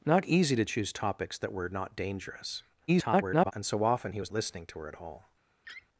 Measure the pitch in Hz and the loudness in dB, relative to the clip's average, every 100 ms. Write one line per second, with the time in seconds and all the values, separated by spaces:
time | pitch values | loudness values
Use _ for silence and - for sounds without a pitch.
0 | - 180 - 170 156 120 104 - 101 - | 4 2 6 4 4 2 2 0 -4 -2
1 | 104 - 90 - 101 95 90 95 95 - | -4 -2 -6 -6 -6 -4 -4 -4 -6 -6
2 | 95 98 - - - - _ _ - 175 | -4 -4 -8 -12 -10 -12 _ _ 2 4
3 | 120 185 95 143 190 107 101 107 110 123 | 6 2 4 2 2 0 -2 2 2 2
4 | 101 101 87 107 - 90 82 85 76 - | -2 -6 -4 -4 -4 -8 -12 -10 -12 -10
5 | 85 73 _ _ _ _ - - _ | -14 -14 _ _ _ _ -18 -18 _